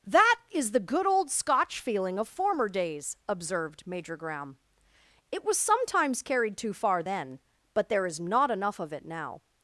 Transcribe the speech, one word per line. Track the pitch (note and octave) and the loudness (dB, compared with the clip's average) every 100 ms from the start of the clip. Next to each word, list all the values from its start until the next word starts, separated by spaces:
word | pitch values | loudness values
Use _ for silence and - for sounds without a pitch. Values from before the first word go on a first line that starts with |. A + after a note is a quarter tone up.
"That | - E4 A4+ A4+ _ | 4 6 6 4 _
is | F4 A3+ | -2 0
the | A#3 | 0
good | F3+ D4+ | 2 0
old | G4 F#4+ D4+ | 4 2 2
Scotch | - - C4 F4 - | -2 2 2 2 -4
feeling | - G3+ F#3 F#3+ | -2 0 0 -2
of | A3+ | -4
former | - G4 E4 A3 | 0 0 2 0
days," | F#3+ F3 D3 D3+ - - | 0 -2 -4 -10 -10 -6
observed | G3 E3 F3+ D#3+ D3+ | -6 -2 -2 -4 -8
Major | - F3+ D#3+ D#3+ | -8 -8 -8 -8
Graham. | D#3+ D3 C#3 C3+ _ _ _ _ _ _ _ | -6 -6 -8 -14 _ _ _ _ _ _ _
"It | E4+ | -4
was | G4 - | 0 0
sometimes | - A4 B4 F#4 D4 B3 | 4 2 4 2 2 0
carried | - B3+ A3 G3 | 0 0 0 -2
too | A3 | -6
far | - G#3+ F3+ | 0 2 2
then, | E3+ F#3+ C3+ C3 _ _ _ | 0 -6 -6 -12 _ _ _
but | G#3+ G3+ | -2 2
there | G3+ F#3 | 0 0
is | D#3 | -4
not | E3+ A3+ C#4 | 0 2 2
enough | G3+ G3+ G3+ | 0 -2 -4
of | D#3+ | -8
it | D3+ | -10
now. | - E3 C#3+ D#3 _ _ | -10 -10 -10 -12 _ _